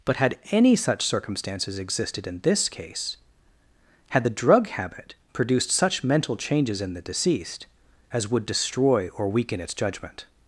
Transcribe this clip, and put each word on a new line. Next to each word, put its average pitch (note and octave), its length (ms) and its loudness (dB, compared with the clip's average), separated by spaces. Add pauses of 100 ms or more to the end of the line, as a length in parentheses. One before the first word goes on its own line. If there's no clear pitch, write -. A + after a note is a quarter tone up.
But C3 140 0
had B2+ 220 2 (120)
any A#3 240 8
such - 300 -2
circumstances G2 720 -4
existed G2 500 -6
in F2+ 120 -8
this F#3+ 300 2
case? - 480 -10 (920)
Had B2 160 2
the A#2 80 2
drug F3+ 380 6
habit - 460 -10 (180)
produced B2 380 0
such - 340 0
mental C3 320 2
changes A#2+ 440 0
in F#2 120 -4
the F2 80 -8
deceased - 680 -2 (460)
as G#2+ 160 -2
would A2+ 180 0
destroy A2 640 2
or G2+ 200 -4
weaken A2 320 0
its E2 140 -10
judgment? - 500 -6 (240)